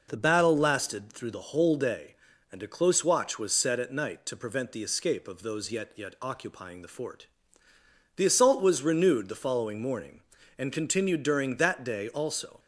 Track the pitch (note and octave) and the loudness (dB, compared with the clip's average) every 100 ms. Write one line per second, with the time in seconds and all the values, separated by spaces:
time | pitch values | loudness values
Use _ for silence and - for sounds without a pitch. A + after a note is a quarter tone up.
0 | _ A#2 D#3 E3+ E3+ D3+ D3 C3+ - G#2 | _ 0 4 6 6 6 4 2 -2 -6
1 | G#2 - A#2 G2+ - C#3+ E3 D3 C3 F#2 | -10 -10 -10 -8 -4 2 4 4 0 -2
2 | D2 _ _ _ _ F#2+ G#2+ - F3+ E3+ | -10 _ _ _ _ -14 -12 0 2 4
3 | E3 D#3+ G2+ - G#2 - C3 B2 B2 C3+ | 2 2 0 -6 -2 0 2 0 -2 -4
4 | C3+ F2 - G#2 A#2+ B2+ B2 A2+ G2+ - | -4 -6 -12 -10 -6 -4 -6 -6 -4 -2
5 | F3 B2+ - F2 A2 G#2+ G2 A2 G#2 - | -2 -2 -6 -10 -8 -6 -6 -8 -8 -12
6 | G2 - B2+ B2+ G#2+ - F#2 F2 F2 - | -14 -10 -8 -8 -12 -14 -16 -14 -16 -12
7 | A#2 - - _ _ _ _ _ _ _ | -12 -12 -20 _ _ _ _ _ _ _
8 | _ - F#3 - B3+ C4+ F#3+ D3+ C#3+ E3 | _ 0 2 6 6 6 4 4 2 4
9 | F#3 B2 F#2+ G#2+ C3+ B2 A2 G#2 B2+ A#2 | 4 4 -2 -6 -2 -2 -2 -4 -4 -6
10 | C#2+ - _ _ - - C3+ D#3+ D#3+ F#3+ | -8 -18 _ _ -20 -8 -6 -4 -2 0
11 | F#3+ E3 C3+ C#3+ C3+ A#2+ E3+ F3 B2+ G#2+ | 0 0 0 0 0 2 2 2 -4 -4
12 | A2 C#3+ D3+ - - - | -4 -4 -4 -4 -10 -16